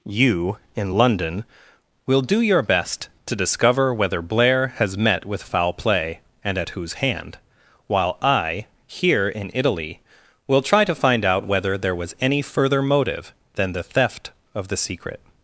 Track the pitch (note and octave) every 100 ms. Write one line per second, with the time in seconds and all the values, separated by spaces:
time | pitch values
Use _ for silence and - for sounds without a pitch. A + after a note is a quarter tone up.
0 | - G#2 C3 F2+ F2 G#2+ _ - G2 F#2+
1 | B2 G2+ D#2+ F#2 - - - _ _ _
2 | - C3+ B2 A3 A3+ F3+ G#2+ F2+ - -
3 | - _ - G#2+ F2+ - A#2+ B2+ C3+ A2+
4 | F#2+ F2+ E2+ A2 A#2+ C3 C3 - G#2 G2
5 | A2 F2+ G2 G2+ - F#2 F2 - A#2 F#2+
6 | D#2+ E2 _ _ G2+ F#2 E2 - E2+ -
7 | C3+ F2 - - _ _ _ _ _ G2+
8 | F2+ - C#3 B2+ D#2+ E2+ - _ _ -
9 | F3+ B2 G2 G#2 G2 B2+ C3+ F2+ D#2 D#2+
10 | _ - _ _ - C3+ C3 G#3 G3+ D#3
11 | C3+ A#2+ G2 F#2+ F#2+ G2 F#2+ G2 F#2+ F2
12 | F2 - C3 C#3+ C#3 - C3+ C#3 C#3 C#3+
13 | A#2 D#2+ - _ _ - F#2+ F2 - -
14 | B2 - - _ _ G#2+ F#2 G2 - F2+
15 | - - _ _